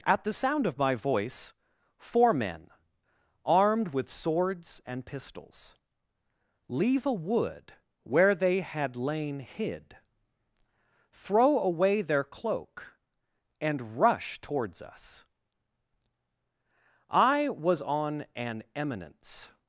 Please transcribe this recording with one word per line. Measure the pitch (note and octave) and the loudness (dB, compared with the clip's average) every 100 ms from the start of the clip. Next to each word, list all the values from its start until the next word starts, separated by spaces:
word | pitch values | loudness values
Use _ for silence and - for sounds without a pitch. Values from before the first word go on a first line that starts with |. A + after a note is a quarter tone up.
At | - G3 | 2 0
the | G#3 | 0
sound | - C4 D4+ | -2 0 0
of | G3+ C#3 | -2 2
my | C3+ | 0
voice, | B2 C#3 A2+ A2 - - _ _ _ _ _ | 0 0 0 -2 -8 -16 _ _ _ _ _
four | - A#3 A#3+ | -2 4 4
men, | D#3 G2+ D#2+ D#2+ _ _ _ _ _ _ _ | 4 -2 -6 -16 _ _ _ _ _ _ _
armed | - F3 G#3 A3 G3 | 2 4 4 2 0
with | C3+ - | -2 -4
swords | - E3 D#3+ F3+ F#3 E3+ - | -4 -2 0 0 -4 -12 -18
and | - B2+ | -10 -10
pistols, | B2 C#3 - - - - - _ _ _ _ _ _ _ _ _ - | -8 -12 -12 -16 -18 -20 -20 _ _ _ _ _ _ _ _ _ -8
leave | B2 A3 C4 | -2 2 2
a | C#4+ | 0
wood | G#3+ D#3+ A3+ G2 D2 - - _ _ | -4 -2 -2 -2 -6 -20 -20 _ _
where | - C#3 G3 | 0 4 6
they | F3+ F#3 F#3 | 4 2 2
had | D#3+ D#3 C#3 | -2 -4 -4
lain | B2 C3 D#3 D3+ C#3 | -2 -4 -2 -4 -8
hid, | B2 - G3 D#2+ _ - _ _ _ _ _ _ _ _ _ _ _ | -10 -6 -6 -6 _ -20 _ _ _ _ _ _ _ _ _ _ _
throw | - - G#3 C4+ C#4 | -20 2 6 6 4
away | F#3+ E3 F#3+ G#3 | 0 2 2 2
their | D#3 D3 | 2 0
cloak, | C#3 - A3+ C3 - - - _ _ _ _ _ _ _ | 0 -6 -4 -4 -6 -18 -18 _ _ _ _ _ _ _
and | D#3 D3 A2+ A2+ | -2 -2 -6 2
rush | A3 D3 - - | 2 2 -6 -12
towards | - D3 G#2+ F2 | -6 -4 -4 -8
us. | - - - - _ _ _ _ _ _ _ _ _ _ _ _ _ _ _ _ _ _ _ | -18 -18 -20 -20 _ _ _ _ _ _ _ _ _ _ _ _ _ _ _ _ _ _ _
I | E3+ A#3+ C#4+ D4 | 4 4 4 0
was | D3+ D#3+ F3+ | 0 0 2
on | G#2 D3 D3+ D3+ - | 0 -2 -2 -4 -8
an | - A#2+ A2 - | -8 -6 -6 -8
eminence. | D3 D3 G#2+ D#2 _ - - - _ | -6 -6 -6 -10 _ -18 -16 -18 _